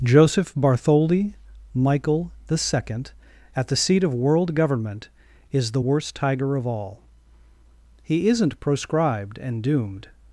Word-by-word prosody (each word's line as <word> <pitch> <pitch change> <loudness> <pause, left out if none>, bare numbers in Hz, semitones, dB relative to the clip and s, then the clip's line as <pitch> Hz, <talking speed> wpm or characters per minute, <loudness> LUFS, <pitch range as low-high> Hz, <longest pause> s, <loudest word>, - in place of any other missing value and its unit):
Joseph 155 +8 +6
Bartholdi 155 +8 +3 0.4
Michael, 145 +6 +1 0.2
the 160 -1 0
Second, 125 -4 -3 0.4
at 130 -1 -2
the 135 - -1
seat 185 +7 +3
of 185 - +2
World 150 +7 +1
Government, 115 -10 -1 0.4
is 130 -5 0
the 135 - -1
worst 140 +4 -1
tiger 135 0 -1
of 130 -3 -3
all. 105 -4 -7 1.0
He 170 +7 0
isn't 225 - +1
proscribed 140 -7 -1
and 120 -4 -6
doomed. 110 -7 -2
140 Hz, 130 wpm, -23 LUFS, 125-160 Hz, 1.0 s, Joseph